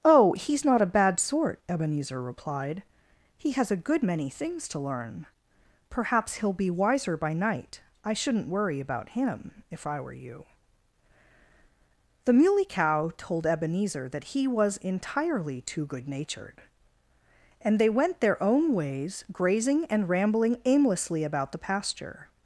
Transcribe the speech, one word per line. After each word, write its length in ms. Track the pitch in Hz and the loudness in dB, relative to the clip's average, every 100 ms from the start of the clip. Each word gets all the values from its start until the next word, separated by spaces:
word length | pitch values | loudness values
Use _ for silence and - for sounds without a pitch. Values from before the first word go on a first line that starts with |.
"Oh, 300 | 311 302 190 | 10 8 8
he's 320 | - - 285 | 4 -2 0
not 160 | 294 240 | 2 4
a 60 | 190 | 4
bad 320 | 208 190 180 | 4 4 2
sort," 420 | - 294 285 - - | -2 0 -2 -4 -6
Ebenezer 520 | 175 156 147 139 131 | -2 0 -2 -4 -6
replied. 640 | 123 120 160 139 139 175 - _ _ _ _ _ | -8 -8 -8 -6 -6 -8 -12 _ _ _ _ _
"He 140 | 302 | -4
has 200 | 262 233 | 0 0
a 60 | 190 | -2
good 240 | 208 311 | 0 0
many 300 | 202 165 139 | 2 0 -4
things 360 | - 330 339 - | -6 -6 -6 -8
to 100 | 151 | -6
learn. 480 | 139 127 117 - 151 _ _ _ _ _ _ | -4 -4 -6 -12 -16 _ _ _ _ _ _
Perhaps 440 | - 220 233 220 | -4 0 0 0
he'll 180 | - 208 | -4 -2
be 180 | 185 185 | 0 -2
wiser 440 | 175 202 277 - | 2 2 2 -2
by 180 | 160 156 | -4 -2
night. 480 | 160 214 143 - - _ _ | -2 -2 -2 -8 -20 _ _
I 100 | 214 | -6
shouldn't 340 | 220 285 226 127 | -2 0 0 -2
worry 320 | 190 208 139 | -2 -2 -4
about 300 | 135 123 - | -4 -6 -6
him, 540 | 233 262 123 - - _ | -4 -4 -4 -12 -18 _
if 160 | 160 | -12
I 140 | 151 147 | -8 -8
were 140 | 131 | -10
you." 320 | 127 127 127 - _ _ _ _ _ _ _ _ _ _ _ _ _ _ _ _ _ | -14 -16 -16 -20 _ _ _ _ _ _ _ _ _ _ _ _ _ _ _ _ _
The 80 | - | 4
Muley 320 | 240 349 403 | 6 6 4
Cow 460 | 381 - 156 156 160 | 0 0 2 2 -2
told 300 | - - 165 | -6 -6 -2
Ebenezer 640 | 160 160 160 175 202 143 127 | 0 0 -2 -2 -4 -6 -8
that 240 | 151 - | -10 -6
he 120 | 277 269 | -4 -2
was 300 | 233 208 202 | 2 0 0
entirely 840 | 190 185 - 277 330 262 151 127 | -4 -6 -4 -4 -2 -2 -4 -8
too 240 | - - | -8 -6
good 220 | 147 131 135 | -6 -6 -8
natured. 560 | 139 151 - 101 - - _ _ _ _ _ _ _ _ _ | -8 -8 -10 -14 -20 -20 _ _ _ _ _ _ _ _ _
And 160 | 214 214 | 0 4
they 120 | 220 | 4
went 320 | 220 339 359 | 4 0 2
their 200 | 214 - | 0 2
own 320 | 196 269 330 | 2 4 2
ways, 500 | 214 143 135 156 - - | 0 0 -4 -6 -8 -14
grazing 540 | - 180 214 240 294 | 0 2 2 2 0
and 240 | 330 214 180 | 2 0 2
rambling 480 | 180 208 220 226 240 | 2 2 2 2 0
aimlessly 580 | 254 277 277 185 - 165 | 2 4 4 2 -2 -2
about 280 | 151 147 135 | 0 -2 -4
the 80 | 170 | -6
pasture. 720 | - 196 - - - - - _ | -4 -4 -4 -8 -12 -14 -20 _